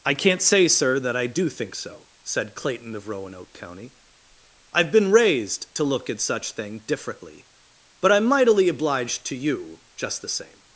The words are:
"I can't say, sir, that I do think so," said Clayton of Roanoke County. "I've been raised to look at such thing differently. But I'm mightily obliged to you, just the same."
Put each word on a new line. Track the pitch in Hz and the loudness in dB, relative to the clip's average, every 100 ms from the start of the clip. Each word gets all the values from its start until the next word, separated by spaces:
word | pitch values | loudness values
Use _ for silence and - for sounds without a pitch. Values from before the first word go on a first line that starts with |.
"I | 139 | -2
can't | 143 196 185 | 2 2 4
say, | - 202 170 | 4 6 6
sir, | - 135 135 | 4 2 2
that | 123 | 0
I | 123 123 | -2 -2
do | 120 170 | -2 -2
think | - 104 | -2 -10
so," | - 87 - - _ | -10 -14 -16 -20 _
said | - - 107 | -6 -6 -6
Clayton | - 147 117 117 | -6 -6 -6 -8
of | 107 98 | -10 -8
Roanoke | 101 95 92 92 | -10 -10 -14 -18
County. | - 90 90 123 _ _ _ _ _ _ _ _ | -16 -16 -16 -18 _ _ _ _ _ _ _ _
"I've | 165 165 | 0 4
been | 208 196 | 4 6
raised | 214 226 139 98 - - | 6 6 2 -2 -8 -8
to | - | -2
look | 147 131 - | -2 0 -4
at | 110 | -6
such | - 113 - | -4 -4 -6
thing | - 104 107 120 | -8 -10 -10 -6
differently. | 143 - - 82 76 _ _ _ _ _ _ | -6 -6 -12 -16 -20 _ _ _ _ _ _
But | 190 | 4
I'm | 202 | 4
mightily | 226 277 240 208 185 | 4 4 6 6 4
obliged | 139 151 135 120 - | 2 -2 -2 -4 -6
to | - | -8
you, | 131 147 113 82 82 _ | -4 -2 -2 -6 -18 _
just | - 113 - | -10 -8 -6
the | - | -6
same." | - - - _ | -8 -8 -20 _